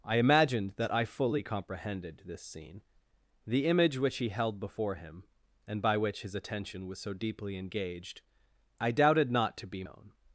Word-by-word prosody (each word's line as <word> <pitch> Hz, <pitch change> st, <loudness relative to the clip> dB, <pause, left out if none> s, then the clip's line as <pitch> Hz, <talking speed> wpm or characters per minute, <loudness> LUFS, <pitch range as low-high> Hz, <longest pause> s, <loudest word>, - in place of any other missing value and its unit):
I 110 Hz, +2 st, 0 dB
imagined 125 Hz, -6 st, +5 dB
that 115 Hz, 0 st, -1 dB
I 115 Hz, 0 st, +3 dB
fully 130 Hz, +5 st, -1 dB
comprehended 95 Hz, -, -7 dB
this -, -, -12 dB
scene. 80 Hz, +6 st, -14 dB, 0.6 s
The 130 Hz, +7 st, +1 dB
image 170 Hz, -4 st, +5 dB
which 135 Hz, 0 st, 0 dB
he 120 Hz, -3 st, -1 dB
held 110 Hz, -1 st, -2 dB
before 100 Hz, 0 st, -4 dB
him, 85 Hz, +1 st, -16 dB, 0.4 s
and 105 Hz, 0 st, -5 dB
by 110 Hz, -1 st, +3 dB
which 105 Hz, -1 st, -1 dB
his 100 Hz, -3 st, -10 dB
attention 100 Hz, -2 st, -7 dB
was 95 Hz, 0 st, -10 dB
so 100 Hz, -, -6 dB
deeply 100 Hz, -1 st, -6 dB
engaged, 95 Hz, -1 st, -7 dB, 0.6 s
I 115 Hz, +1 st, +1 dB
doubted 150 Hz, +1 st, +5 dB
not 120 Hz, -2 st, +1 dB
to -, -, -10 dB
be 95 Hz, 0 st, -9 dB
own. -, -, -18 dB
105 Hz, 175 wpm, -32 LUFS, 95-120 Hz, 0.6 s, imagined